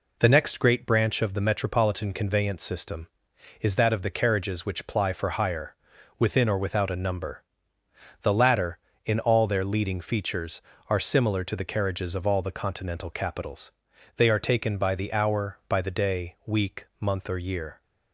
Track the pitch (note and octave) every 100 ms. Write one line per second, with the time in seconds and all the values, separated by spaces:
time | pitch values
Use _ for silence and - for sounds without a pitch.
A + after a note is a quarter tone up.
0 | _ _ A#2 C#3+ - - B2 B2 - A2
1 | A2 - G#2+ G2 G#2 G#2+ A2 A#2+ A2 G2+
2 | G#2 F#2 G2+ G#2 G2+ F#2+ - F2 - D#2+
3 | E2 _ _ _ - - G#2+ F#2+ A#2 G#2+
4 | F#2+ - A#2+ G#2+ F#2+ F2+ - - - A2+
5 | G2 F#2+ F#2+ - G2+ E2 C#2+ _ _ -
6 | - _ A2 C3+ A#2 G2 F#2+ G#2+ G2 F#2
7 | F#2 F2+ D#2 - _ _ _ _ _ _
8 | - - G#2+ G2+ B2+ A2+ F2 - _ _
9 | - A2 A#2 A2+ G#2+ G2 G2 G#2+ F#2+ F#2
10 | - A2+ - F2+ E2 - _ - - G#2
11 | - C#3 A#2 F#2+ F2+ F#2+ F#2+ A2 G2 F2+
12 | F2+ F2+ G2 G2+ F#2 - G2+ - F#2 E2+
13 | E2+ - F#2 - D#2+ C#2 - _ _ _
14 | - - A#2 G#2+ - A#2 A2 G2+ F#2+ F#2+
15 | G2 G#2+ G#2+ G#2 G2+ - _ G2 F#2 F2+
16 | G2+ F#2 F2 _ - G#2+ G2+ - - _
17 | G#2 F#2+ - F#2 F2+ F#2 D#2 - _ _
18 | _